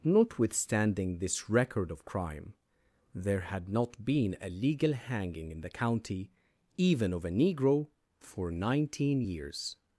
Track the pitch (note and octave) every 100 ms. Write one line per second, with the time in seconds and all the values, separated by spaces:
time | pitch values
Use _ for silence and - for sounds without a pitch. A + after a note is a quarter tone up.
0 | D#3 G#3 A#3 - A2+ - - A2 G#2+ G2+
1 | F#2 F2 F#2+ - - A2+ B2+ - E2+ D#2+
2 | - G2+ E2+ D2+ - - _ _ _ _
3 | _ - G2 G2 F2 F#2+ F2+ G#2+ A#2+ -
4 | A2 D3 G#2 F2 F#2+ F2+ C3 C#3+ D#3 C3
5 | - A#2 F#2 D#2+ D#2+ D#2+ E2 - A#2 A2+
6 | - F#2 F#2+ _ _ _ _ - F#3 C#3+
7 | G2+ F2 F2 F#2 F3 D#3 C3+ C#3+ D3+ _
8 | _ _ - - F2 E2+ G#2 C#3+ D3+ -
9 | C#3+ C3+ A2 E2 C#2+ - - - _